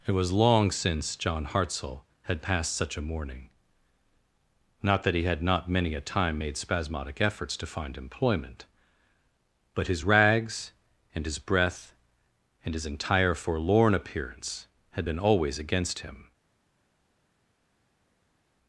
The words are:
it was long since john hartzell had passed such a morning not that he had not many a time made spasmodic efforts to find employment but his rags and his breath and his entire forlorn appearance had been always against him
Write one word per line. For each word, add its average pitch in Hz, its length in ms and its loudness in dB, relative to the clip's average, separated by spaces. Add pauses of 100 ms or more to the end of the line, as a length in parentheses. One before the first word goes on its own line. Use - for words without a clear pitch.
it 104 60 2
was 92 180 2
long 107 400 6
since - 440 -2
john 80 300 -2
hartzell 76 560 -4 (220)
had 87 180 -2
passed 87 340 -2
such - 220 -4
a 76 60 -6
morning 73 460 -8 (1300)
not 98 220 2
that 92 100 2
he 85 100 0
had 85 200 0
not 87 260 0
many 90 240 0
a 71 80 -6
time 82 380 -2
made 76 180 -4
spasmodic 76 640 -4
efforts 104 380 -2
to - 80 -8
find 71 320 -8
employment 67 680 -2 (1080)
but 85 140 -2
his 90 180 -2
rags 107 680 4 (440)
and 82 100 -4
his 76 140 -4
breath - 560 0 (680)
and 80 120 -4
his 78 100 -6
entire 90 480 2
forlorn 95 600 4
appearance - 720 -8 (240)
had 82 160 -4
been 82 140 -4
always 85 380 4
against 87 420 -2
him - 280 -16 (2500)